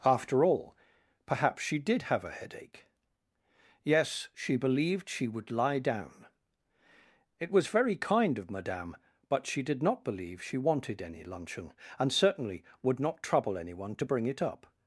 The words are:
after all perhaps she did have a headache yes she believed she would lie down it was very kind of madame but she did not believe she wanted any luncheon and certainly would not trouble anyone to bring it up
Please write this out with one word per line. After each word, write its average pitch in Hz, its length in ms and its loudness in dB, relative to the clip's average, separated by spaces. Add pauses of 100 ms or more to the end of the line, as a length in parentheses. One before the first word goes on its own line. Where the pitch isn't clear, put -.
after 131 400 4
all 165 320 2 (500)
perhaps - 360 0
she - 160 -2
did 202 260 0
have 104 200 0
a 82 80 -10
headache - 540 -14 (960)
yes 151 500 2
she - 220 0
believed 143 540 0
she - 180 -4
would 110 240 -8
lie 131 280 2
down 113 480 -4 (1120)
it 170 120 -4
was 185 160 6
very 226 280 2
kind 202 420 2
of 92 140 -8
madame 92 440 -6 (360)
but 135 160 0
she - 140 -4
did 135 200 -4
not 214 220 0
believe 92 400 -8
she - 140 -6
wanted 131 440 0
any 82 220 -12
luncheon 87 480 -10 (260)
and 135 140 2
certainly 127 540 2 (180)
would 127 160 2
not 151 240 -2
trouble 113 340 2
anyone 87 380 -8
to 143 100 -2
bring 123 240 0
it 135 160 -4
up - 300 -6 (140)